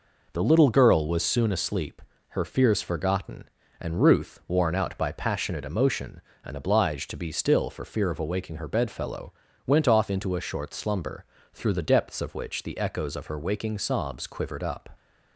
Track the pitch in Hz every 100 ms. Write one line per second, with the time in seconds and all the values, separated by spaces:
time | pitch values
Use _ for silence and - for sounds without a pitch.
0 | _ _ _ 85 104 160 143 135 123 85
1 | 76 85 - 123 113 90 - 101 78 -
2 | - _ _ 98 87 - 127 104 - 85
3 | 95 98 - 53 - _ _ _ 82 85
4 | 151 90 76 - - 90 85 87 92 -
5 | 73 - 117 101 - 82 71 90 135 -
6 | 62 50 _ _ - 69 92 107 87 73
7 | - 73 85 - - 131 64 - 69 110
8 | 95 80 78 92 - 82 76 110 123 -
9 | 67 50 - _ _ _ - 143 135 110
10 | - 98 95 90 - 73 73 - 107 104
11 | 78 - - _ _ - 113 90 78 127
12 | - - 73 - 58 - - - 101 -
13 | 73 76 - 76 82 107 110 107 - 123
14 | 71 67 - - 73 73 87 73 - -
15 | _ _ _